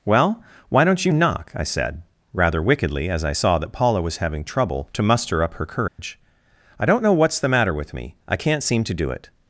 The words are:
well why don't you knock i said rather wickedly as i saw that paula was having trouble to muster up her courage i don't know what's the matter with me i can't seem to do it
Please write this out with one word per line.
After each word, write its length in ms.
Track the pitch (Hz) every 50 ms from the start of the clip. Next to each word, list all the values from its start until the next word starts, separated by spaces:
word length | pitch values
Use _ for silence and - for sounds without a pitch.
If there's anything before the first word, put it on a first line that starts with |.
| _
well 380 | 104 104 120 139 196 226 - - - - - _ _
why 140 | 117 131 160
don't 220 | 180 190 180 -
you 60 | 185
knock 400 | 160 151 170 151 95 - - - -
i 80 | - 76
said 380 | - - - 60 60 76 80 - _ _ _ _ _
rather 300 | - 92 87 85 78 80
wickedly 460 | 82 113 143 139 - 76 71 69 76 92
as 160 | 90 78 78
i 80 | 73
saw 260 | 73 - - 101 87
that 140 | 80 78 -
paula 280 | - - 127 123 110 92
was 180 | 82 85 -
having 260 | - 87 80 76 76 73
trouble 480 | - - 131 127 90 69 69 67 _ -
to 80 | -
muster 420 | 107 104 117 120 - - 90 80 82
up 120 | 82 -
her 100 | - -
courage 540 | - - - 113 87 _ - - - - _ _ _ _ _ _ _ _ _ _ _ _ -
i 60 | 107
don't 160 | 135 196 247
know 120 | 220 214 196
what's 260 | 156 160 160 - -
the 100 | - 135
matter 240 | 131 123 113 95 80
with 220 | 73 71 - -
me 200 | 64 60 69 - _ _ -
i 80 | -
can't 260 | - - 151 156 147
seem 220 | 135 - 123 113 113
to 100 | - 95
do 160 | 78 80 65
it 200 | 62 - - - _ _ _